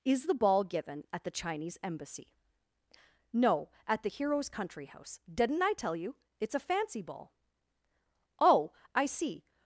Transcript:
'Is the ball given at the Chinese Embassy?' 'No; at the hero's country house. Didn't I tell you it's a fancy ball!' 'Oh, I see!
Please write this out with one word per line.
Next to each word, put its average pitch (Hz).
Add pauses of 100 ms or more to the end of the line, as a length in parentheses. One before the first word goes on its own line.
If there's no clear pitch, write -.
'Is 262
the 330
ball 202
given 151 (100)
at 180
the 180
Chinese 160
Embassy?' 156 (1000)
'No; 196 (180)
at 220
the 214
hero's 285
country 170
house. - (140)
Didn't 233
I 403
tell 165
you 175 (240)
it's 220
a 269
fancy 381
ball!' - (1040)
'Oh, 233 (240)
I 277
see! 233 (200)